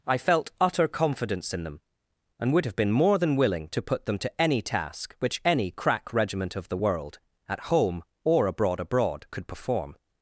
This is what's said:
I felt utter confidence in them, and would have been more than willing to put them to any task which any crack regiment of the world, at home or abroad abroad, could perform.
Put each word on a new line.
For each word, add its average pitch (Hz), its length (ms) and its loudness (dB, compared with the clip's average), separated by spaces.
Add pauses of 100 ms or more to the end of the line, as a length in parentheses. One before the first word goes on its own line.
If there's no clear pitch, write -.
I 131 100 2
felt 160 420 2
utter 180 280 4
confidence 120 640 -2
in 87 100 -4
them, 78 160 -8 (600)
and 127 140 2
would 165 120 2
have 107 100 -6
been 101 160 2
more 170 280 4
than 156 160 2
willing 92 360 0
to 120 100 -2
put - 240 -4
them 101 140 -2
to - 200 -4
any 151 220 2
task - 580 -6
which - 240 -2
any 127 280 0
crack - 420 -2
regiment 98 420 -2
of 92 140 -8
the 95 80 -2
world, 90 420 -2 (300)
at - 200 -8
home 98 360 0 (200)
or 156 220 4
abroad 92 340 0
abroad, 90 500 -2
could - 180 -10
perform. 87 480 -6 (260)